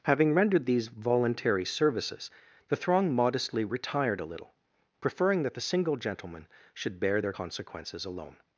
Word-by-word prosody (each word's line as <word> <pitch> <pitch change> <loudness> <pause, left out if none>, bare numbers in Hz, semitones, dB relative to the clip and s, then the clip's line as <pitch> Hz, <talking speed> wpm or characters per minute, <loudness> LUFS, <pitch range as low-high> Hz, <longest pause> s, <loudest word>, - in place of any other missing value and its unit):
Having 150 +1 +5
rendered 185 -4 +4
these 120 -2 +1
voluntary 120 -3 +1
services, 150 - 0 0.4
the - - +2
throng 180 -3 +2
modestly 120 -2 +1
retired 120 0 -1
a - - -5
little, - - -13 0.5
preferring 185 -2 +1
that 130 - -2
the 120 - -9
single 180 0 +1
gentleman 95 - -8 0.3
should 90 - -6
bear 100 +3 +2
their 100 -2 -2
consequences 95 -2 -8
alone. 90 -1 -11
120 Hz, 145 wpm, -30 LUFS, 105-155 Hz, 0.5 s, Having